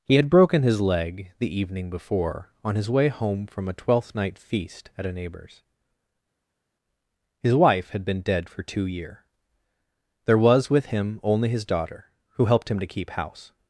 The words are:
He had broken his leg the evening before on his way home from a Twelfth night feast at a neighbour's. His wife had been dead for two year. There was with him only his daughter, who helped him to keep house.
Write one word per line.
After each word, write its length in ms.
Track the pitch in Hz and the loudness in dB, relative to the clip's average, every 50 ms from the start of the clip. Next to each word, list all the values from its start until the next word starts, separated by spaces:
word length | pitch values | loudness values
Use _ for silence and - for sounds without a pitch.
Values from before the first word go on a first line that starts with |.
| _ | _
He 120 | - 135 | 4 4
had 140 | 139 147 143 | 4 4 6
broken 340 | 170 180 185 175 - 160 131 | 6 6 6 6 4 2 2
his 180 | 120 110 104 | 2 2 2
leg 500 | 101 95 90 85 82 85 90 95 98 90 _ _ | 2 2 2 0 -2 -4 -8 -12 -14 -16 _ _
the 140 | 120 80 80 | -6 -4 -2
evening 360 | 98 98 90 95 95 92 90 | -4 -4 -4 -4 -8 -6 -6
before 600 | 90 85 - - 107 95 87 82 - - - _ _ _ - | -8 -10 -6 -4 -2 -2 -2 -2 -4 -8 -14 _ _ _ -6
on 120 | 110 101 | -4 -2
his 140 | 107 101 110 | -2 -2 0
way 180 | 123 135 143 | 0 2 2
home 400 | 147 - - 113 104 101 101 104 | 0 -2 -2 -4 -2 -2 -4 -6
from 200 | 104 - - 95 | -8 -8 -6 -6
a 60 | 92 90 | -6 -8
Twelfth 400 | - - - 123 120 - - - | -4 0 0 0 0 0 -4 -6
night 240 | 107 98 95 92 | -4 -4 -4 -6
feast 520 | - - _ - 104 82 80 - - - - _ | -10 -8 _ -4 -4 -4 -6 -14 -20 -20 -18 _
at 80 | - 95 | -8 -8
a 80 | 92 90 | -6 -6
neighbour's. 500 | 90 90 87 85 85 - - - _ _ _ _ _ _ _ _ _ _ _ _ _ _ _ _ _ _ _ _ _ _ _ _ _ _ _ _ _ _ _ _ _ _ _ _ _ - | -6 -8 -10 -10 -14 -18 -20 -20 _ _ _ _ _ _ _ _ _ _ _ _ _ _ _ _ _ _ _ _ _ _ _ _ _ _ _ _ _ _ _ _ _ _ _ _ _ 0
His 120 | 120 120 | 2 4
wife 360 | 143 175 151 101 92 - - | 6 6 4 4 2 -4 -6
had 140 | - 104 95 | -8 -6 -4
been 160 | 101 95 95 | -4 -4 -2
dead 280 | 92 - 95 87 87 - | 0 0 0 0 -2 -6
for 120 | - - | -12 -14
two 240 | 90 - - 104 95 | -12 -6 -4 -4 -4
year. 400 | 92 90 87 82 - 101 - _ _ _ _ _ _ _ _ _ _ _ _ _ _ _ _ _ _ _ _ _ | -4 -4 -8 -10 -12 -16 -20 _ _ _ _ _ _ _ _ _ _ _ _ _ _ _ _ _ _ _ _ _
There 120 | - 113 | 4 4
was 320 | 110 113 117 123 135 127 - | 6 6 6 6 4 4 2
with 180 | 143 147 139 | 0 0 0
him 320 | - 117 104 101 104 107 - - | -2 -4 -4 -4 -4 -6 -4 0
only 260 | 104 107 107 117 113 | 0 0 2 2 -2
his 160 | 120 117 104 | -2 -4 -4
daughter, 420 | - 92 85 82 - - - - _ _ _ _ _ _ | -2 -2 -2 -2 -6 -10 -18 -20 _ _ _ _ _ _
who 100 | - 123 | 0 2
helped 240 | 107 120 113 - - | 2 2 2 2 -2
him 100 | 110 98 | -4 -4
to 80 | 92 | -4
keep 240 | 90 - 101 87 - | -6 -6 -8 -8 -6
house. 420 | - - 78 80 - - - - _ _ _ | -6 -8 -8 -8 -10 -20 -20 -20 _ _ _